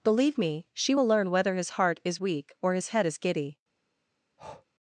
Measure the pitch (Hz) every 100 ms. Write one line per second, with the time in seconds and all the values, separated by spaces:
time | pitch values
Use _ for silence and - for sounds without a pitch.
0 | 220 220 285 285 165 156 - - - 277
1 | 240 220 185 185 190 185 175 - 185 165
2 | 185 170 190 151 - - 185 185 - 226
3 | 175 - 185 170 143 151 _ _ _ _
4 | _ _ _ _ - - _ _